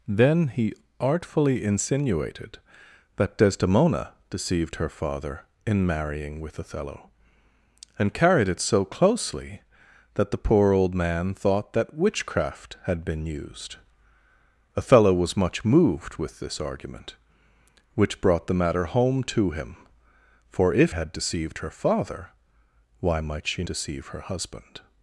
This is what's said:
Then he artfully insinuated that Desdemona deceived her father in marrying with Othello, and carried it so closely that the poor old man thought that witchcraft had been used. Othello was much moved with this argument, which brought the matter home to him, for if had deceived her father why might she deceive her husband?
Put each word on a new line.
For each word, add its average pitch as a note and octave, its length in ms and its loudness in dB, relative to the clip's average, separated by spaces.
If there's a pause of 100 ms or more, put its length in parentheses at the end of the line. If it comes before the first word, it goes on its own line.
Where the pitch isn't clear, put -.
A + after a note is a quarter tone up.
Then C#3 400 4
he A2 260 -2 (260)
artfully C#3 640 0
insinuated G2+ 960 -2 (580)
that G2 200 0
Desdemona G2+ 760 2 (160)
deceived E2+ 460 -4
her D#2+ 140 -4
father C#2+ 560 -8 (200)
in G2 200 2
marrying D2+ 540 -4
with D#2 180 -12
Othello, D2 520 -12 (920)
and G2+ 140 0
carried E3 360 4
it F2 100 -4
so G2 240 2
closely G2+ 760 -2 (540)
that G#2 160 0
the - 60 -4
poor G2+ 340 4
old F#2+ 240 2
man F2 380 -2
thought G2 400 -2
that A2+ 200 -2
witchcraft - 920 -4
had E2 220 -4
been D#2 200 -4
used. - 500 -10 (1000)
Othello G#2+ 380 6
was F2 240 0
much F#2 260 0
moved A2+ 540 2
with D2+ 220 -8
this - 200 -10
argument, C2 560 -10 (800)
which - 280 0
brought F2 260 4
the F#2+ 60 0
matter F2 320 2
home B2+ 400 0
to G2 260 0
him, C#2+ 240 -10 (720)
for F#2 240 2
if D#3+ 220 2
had E2 220 -6
deceived - 480 -6
her D#2 120 -8
father D#3+ 580 -4 (680)
why E2 200 0
might D2+ 260 -6
she - 200 -6
deceive D2+ 420 -8
her - 120 -12
husband? - 600 -12 (240)